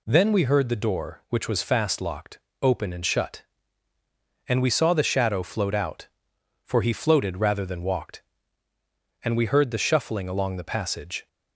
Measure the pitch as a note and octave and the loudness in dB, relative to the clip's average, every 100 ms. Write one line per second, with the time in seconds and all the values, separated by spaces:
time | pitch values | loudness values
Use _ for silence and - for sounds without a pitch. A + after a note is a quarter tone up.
0 | - C3+ G#3+ G#3 B2+ C#3+ B2+ A2+ A2+ F2+ | 4 4 4 2 4 2 2 0 0 -2
1 | D#2 - _ A#2 - G2+ - B2 G#2 - | -4 -10 _ -4 -2 -4 0 0 0 -2
2 | F2 D2+ - - _ _ C3+ B2 F#2+ F2 | -4 -6 -12 -20 _ _ 0 2 -2 -4
3 | F2 - - - _ _ _ _ _ _ | -2 -2 -4 -10 _ _ _ _ _ _
4 | _ _ _ _ - B2+ B2+ - D#3+ E3 | _ _ _ _ -2 2 2 2 2 2
5 | C#3+ C3+ A#2 G2 F#2 - G2+ G#2 F2 - | 2 2 2 0 -4 -2 0 0 -4 -8
6 | - _ _ _ _ _ _ A#2+ G#2+ A2 | -20 _ _ _ _ _ _ 2 2 0
7 | D#3 D#3 G2+ F#2 G#2 G2+ F#2 F2+ F2+ F2+ | 2 2 2 0 0 0 -2 -4 -2 -2
8 | - - _ _ _ _ _ _ _ _ | -4 -18 _ _ _ _ _ _ _ _
9 | _ _ A#2 A#2 A#2+ C#3+ C#3 A#2 - D#3 | _ _ -2 0 2 2 2 0 0 0
10 | - G#2+ F#2 F#2+ F#2+ F#2 E2+ A2+ F2+ - | 0 -6 -2 -2 -2 -4 -4 -6 -4 -8
11 | D#2+ - _ _ _ | -8 -12 _ _ _